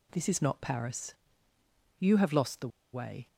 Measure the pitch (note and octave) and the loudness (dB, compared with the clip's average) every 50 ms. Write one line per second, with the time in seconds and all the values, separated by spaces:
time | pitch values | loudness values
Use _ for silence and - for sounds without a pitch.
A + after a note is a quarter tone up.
0 | _ _ - F3+ - - F3 - D#3 C3+ - _ - - C3 A#2 A#2 B2 A#2+ - | _ _ -6 -4 -2 -2 0 2 0 0 0 _ -6 -6 -4 -4 -4 -6 -8 -10
1 | - - - _ _ _ _ _ _ _ _ _ _ _ _ _ _ _ _ _ | -12 -14 -16 _ _ _ _ _ _ _ _ _ _ _ _ _ _ _ _ _
2 | F#3 F#3+ G#3+ G3+ G3+ D#3 D3 D3+ B2+ - - _ - A#2+ - _ _ _ - B2 | 4 4 6 6 4 4 4 2 2 2 -4 _ -10 -10 -10 _ _ _ -10 -10
3 | A#2+ A2+ G2+ - A#2+ _ _ | -10 -10 -10 -14 -14 _ _